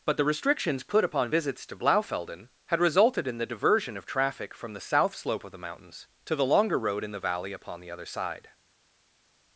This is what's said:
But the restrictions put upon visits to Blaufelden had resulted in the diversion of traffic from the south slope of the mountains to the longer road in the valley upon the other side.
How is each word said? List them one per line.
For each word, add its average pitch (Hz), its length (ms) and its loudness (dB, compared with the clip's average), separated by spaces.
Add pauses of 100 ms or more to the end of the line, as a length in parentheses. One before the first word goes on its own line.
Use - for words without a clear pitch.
But 147 140 2
the 147 80 4
restrictions 151 580 0
put 208 200 2
upon 131 280 0
visits 147 380 -2
to 110 80 -10
Blaufelden 98 760 0 (180)
had 165 120 0
resulted 170 480 4
in 120 100 -4
the 117 100 -2
diversion 120 500 0
of 98 80 -10
traffic 135 500 -2
from 113 180 -10
the 98 80 -10
south 156 340 2
slope 113 280 -2
of 98 80 -12
the 92 60 -14
mountains 87 500 -12 (180)
to 160 100 0
the 139 100 2
longer 170 340 4
road 104 240 0
in 104 80 -6
the 104 80 -6
valley 90 320 -2
upon 92 300 -10
the 87 100 -12
other 87 140 -8
side. 90 440 -8 (1080)